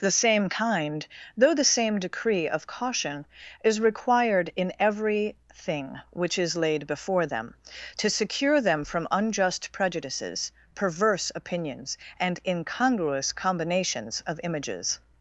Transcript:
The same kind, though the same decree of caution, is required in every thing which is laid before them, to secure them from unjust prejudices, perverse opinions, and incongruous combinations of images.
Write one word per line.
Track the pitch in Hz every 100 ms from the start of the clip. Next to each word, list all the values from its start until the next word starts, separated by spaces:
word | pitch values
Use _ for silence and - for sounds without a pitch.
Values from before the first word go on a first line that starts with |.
The | 196
same | - 233 214 190
kind, | - 233 190 151 151 - - - -
though | 269
the | 311
same | 277 - 226 208
decree | 180 - 226 196 156
of | 156
caution, | - - 247 240 151 143 147 - - -
is | 220 214
required | 226 214 - 240 233 190 175
in | - 185 -
every | 208 208 214 208 208 - _
thing | - - 151 165 135 -
which | - 175 -
is | 170
laid | 165 160 151 143
before | 147 - 185 156
them, | 120 113 - - - - -
to | 214
secure | - 208 - 277 302
them | 208 156
from | 147 175 156
unjust | 190 220 208 185 - -
prejudices, | - 185 165 135 - 92 - - _ _
perverse | - 190 160 220 190 -
opinions, | 165 - 175 156 127 135 - - -
and | 180 175 -
incongruous | 175 160 - 254 233 156 135 -
combinations | - 190 180 165 180 180 123 104 -
of | - 156
images. | 170 156 - 90 98 - _ _